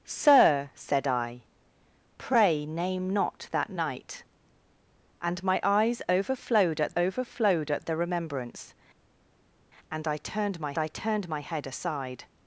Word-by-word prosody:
Sir, 145 - +6
said 140 0 -1
I, 120 -2 -2 0.7
pray 200 - +3
name 185 +4 -3
not 195 +1 -1
that - - 0
night; - - -5 1.0
and 175 +2 -3
my 185 0 +2
eyes 215 +4 +3
overflowed 195 - +2
at 150 - -1
overflowed 185 -4 +1
at - - -2
the 160 - -1
remembrance, 165 -7 -4 1.2
and 155 0 -5
I 150 -1 0
turned 205 +3 -3
my 150 -2 -4
I 155 - +1
turned 210 +3 -3
my 155 -2 -4
head 150 -1 -5
aside. 135 -3 -5
170 Hz, 125 wpm, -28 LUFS, 150-200 Hz, 1.2 s, Sir